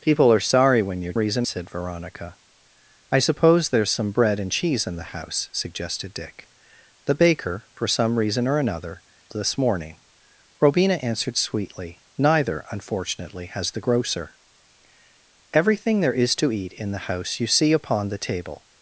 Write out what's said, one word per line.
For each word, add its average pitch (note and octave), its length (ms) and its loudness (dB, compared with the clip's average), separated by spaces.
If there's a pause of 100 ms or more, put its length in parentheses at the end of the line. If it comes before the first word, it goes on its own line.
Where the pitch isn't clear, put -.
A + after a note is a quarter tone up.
"People C#3+ 320 6
are G#2+ 60 6
sorry B2+ 420 4
when F#2 220 -2
you're F2 140 -6
reason," A2+ 300 0
said F2 220 -8
Veronica. F2+ 680 -10 (720)
"I C#3 60 2
suppose E3 540 4
there's A2 200 2
some G#2 200 -2
bread G#2+ 280 2
and F#2 120 -4
cheese D3+ 340 -2
in F2 120 -6
the E2 180 -12
house," D#2 380 -8
suggested - 600 -8
Dick. - 380 -14 (560)
"The C#3+ 80 2
baker, D3 580 0
for - 140 -4
some A#2 320 0
reason A2+ 300 0
or C#3+ 100 0
another, F2 460 -4 (280)
this G#2 260 -4
morning," F2 400 0 (640)
Robina F3+ 340 4
answered A#2 420 -4
sweetly. F#2 680 -6 (140)
"Neither C#3 540 2
unfortunately F#2 760 -6
has - 260 -6
the G#2+ 80 -6
grocer. A#2+ 560 0 (1160)
Everything G#3 480 2
there C#3+ 140 2
is B2 220 2
to D3 140 2
eat G2 220 -4
in G2+ 180 -6
the G2 160 -6
house F2+ 320 -4
you A#2+ 60 -2
see D#3 260 2
upon A2 380 0
the G2+ 100 -6
table." F2 460 -6 (180)